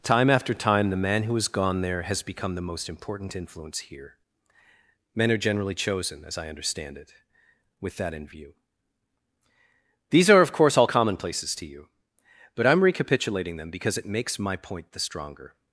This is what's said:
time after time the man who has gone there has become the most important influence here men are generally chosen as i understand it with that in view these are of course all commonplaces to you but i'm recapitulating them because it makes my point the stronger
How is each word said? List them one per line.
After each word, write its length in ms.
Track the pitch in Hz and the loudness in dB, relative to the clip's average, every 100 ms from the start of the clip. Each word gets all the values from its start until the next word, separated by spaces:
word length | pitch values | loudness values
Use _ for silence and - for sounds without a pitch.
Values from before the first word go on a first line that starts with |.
time 280 | - 120 131 | 4 4 6
after 240 | 131 - | 4 2
time 340 | 113 113 104 101 | -2 4 4 4
the 80 | 95 | 0
man 260 | 95 107 | 0 0
who 120 | 110 | 0
has 120 | 117 104 | -2 -2
gone 340 | 104 95 92 | 0 0 0
there 200 | 92 90 | -2 -4
has 200 | 87 98 | -4 -6
become 320 | - 92 101 | -6 -8 -6
the 60 | 87 | -6
most 280 | 87 85 - | -6 -8 -10
important 460 | 80 - 101 98 | -12 -10 -10 -8
influence 420 | 95 87 85 80 - | -10 -12 -14 -10 -12
here 380 | - 69 71 _ _ _ _ _ _ _ _ _ _ | -12 -18 -18 _ _ _ _ _ _ _ _ _ _
men 160 | 113 117 | 0 2
are 80 | 110 | 4
generally 380 | 107 104 98 | 2 0 -2
chosen 500 | 95 - 95 87 73 | -2 -2 -2 -4 -10
as 140 | 78 87 | -10 -8
i 100 | 80 | -8
understand 480 | 76 - - 71 71 | -8 -6 -6 -10 -14
it 160 | - _ _ _ _ _ _ _ | -18 _ _ _ _ _ _ _
with 180 | 95 - | -10 -6
that 160 | 90 | -8
in 120 | 78 | -8
view 300 | 73 78 73 _ _ _ _ _ _ _ _ _ _ _ _ _ _ _ _ | -14 -16 -20 _ _ _ _ _ _ _ _ _ _ _ _ _ _ _ _
these 200 | 156 180 | 4 8
are 120 | 196 | 8
of 120 | 160 | 6
course 220 | - 151 | 6 4
all 120 | 135 | 6
commonplaces 680 | 120 123 110 95 90 82 - - | 4 4 2 -2 -6 -6 -8 -10
to 100 | 78 | -10
you 220 | 71 73 _ _ _ _ _ _ | -16 -20 _ _ _ _ _ _
but 100 | - | 0
i'm 180 | 120 170 | 4 6
recapitulating 760 | 190 175 143 135 - 98 87 82 | 4 2 0 0 0 -4 -4 -8
them 140 | 80 | -10
because 260 | 87 113 - | -6 -4 -4
it 80 | |
makes 340 | 101 107 123 - | -4 -6 -4 -6
my 180 | 98 95 | -6 -6
point 360 | - 90 82 | -8 -12 -12
the 60 | - | -10
stronger 560 | - 85 73 71 65 _ _ | -8 -8 -12 -14 -20 _ _